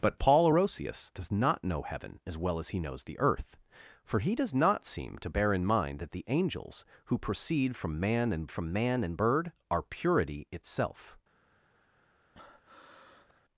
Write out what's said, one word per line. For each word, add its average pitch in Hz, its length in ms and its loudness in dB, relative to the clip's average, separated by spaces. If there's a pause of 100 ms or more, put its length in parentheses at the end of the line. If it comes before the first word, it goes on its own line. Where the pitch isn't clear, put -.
But - 160 0
Paul 156 340 6
Orosius 156 640 0
does - 160 -8
not 117 340 2
know 80 180 0
heaven - 440 -10
as 85 120 -6
well 85 200 0
as 80 120 -4
he 95 100 -2
knows 69 240 -6
the - 160 -12
earth, - 380 0 (480)
for - 140 0
he 160 140 0
does 240 200 -2
not 156 320 2
seem 62 340 -4
to 90 100 -8
bear 101 240 2
in 90 120 2
mind 85 340 2
that 85 120 -8
the 90 160 -8
angels, 139 580 -2 (200)
who 120 120 0
proceed 131 580 0
from 78 240 -4
man 117 320 2
and 80 180 -2
from 82 220 -4
man 120 300 0
and 85 160 -2
bird, 143 340 2 (200)
are 85 120 2
purity 110 680 0
itself." - 680 -6 (2500)